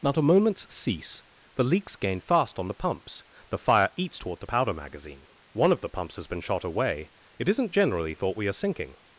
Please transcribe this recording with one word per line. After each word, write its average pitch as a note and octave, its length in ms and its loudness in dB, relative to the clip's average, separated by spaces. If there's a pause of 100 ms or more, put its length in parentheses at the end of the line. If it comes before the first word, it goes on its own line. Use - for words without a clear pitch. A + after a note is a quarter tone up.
Not C#3 140 2
a D#3+ 40 4
moment's F#3+ 520 4
cease, - 500 -4 (320)
The B2+ 80 2
leaks E3 320 0
gain F#2+ 260 -2
fast E3 360 2
on F#2 100 -4
the G2 60 -4
pumps, - 500 -6 (260)
the - 80 -4
fire G#2+ 400 4
eats F3+ 220 -4
toward F2 220 -6
the G2 80 -12
powder A#2+ 300 0
magazine. C#2+ 520 -12 (260)
One D3+ 200 4
of - 80 0
the - 80 -6
pumps E2+ 280 -6
has E2+ 100 -10
been F2 140 -6
shot F#2+ 240 -2
away, E2+ 460 -4 (280)
it D3 100 0
isn't A3+ 220 0
generally F2 440 2
thought F#2+ 220 -2
we G#2 120 -2
are G2+ 60 0
sinking. F2+ 420 -4 (240)